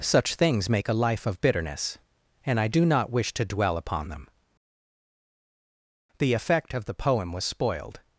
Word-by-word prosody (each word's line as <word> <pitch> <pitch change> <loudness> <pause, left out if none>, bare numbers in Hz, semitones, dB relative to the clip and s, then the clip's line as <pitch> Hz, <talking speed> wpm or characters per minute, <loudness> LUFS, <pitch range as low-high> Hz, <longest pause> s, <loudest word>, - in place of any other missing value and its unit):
Such - - +3
things 120 - +3
make 105 -2 +1
a - - +3
life 115 -1 0
of 95 -5 -4
bitterness, 80 -5 0 0.5
and 125 -4 +2
I 110 - +2
do 165 +9 +4
not 135 -7 +3
wish 120 -4 0
to - - 0
dwell 100 -3 0
upon 85 -2 -5
them. 70 -5 -13 1.9
The 130 -4 +3
effect 160 +4 +1
of 125 -5 -4
the - - -6
poem 115 -11 0
was 90 +1 -5
spoiled. - - -3
110 Hz, 170 wpm, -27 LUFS, 90-125 Hz, 1.9 s, do